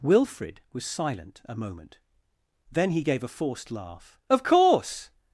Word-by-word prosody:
Wilfrid 215 Hz, -, +2 dB
was 125 Hz, -1 st, -8 dB
silent 125 Hz, -, -6 dB
a 120 Hz, -, -12 dB
moment; 90 Hz, -9 st, -11 dB, 0.7 s
then 175 Hz, +3 st, +1 dB
he 165 Hz, -2 st, -1 dB
gave 135 Hz, -4 st, 0 dB
a -, -, -6 dB
forced 135 Hz, -4 st, -7 dB
laugh. 95 Hz, -6 st, -13 dB
"Of 265 Hz, 0 st, +4 dB
course!" 360 Hz, +2 st, +4 dB
135 Hz, 145 wpm, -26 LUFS, -, 0.7 s, Of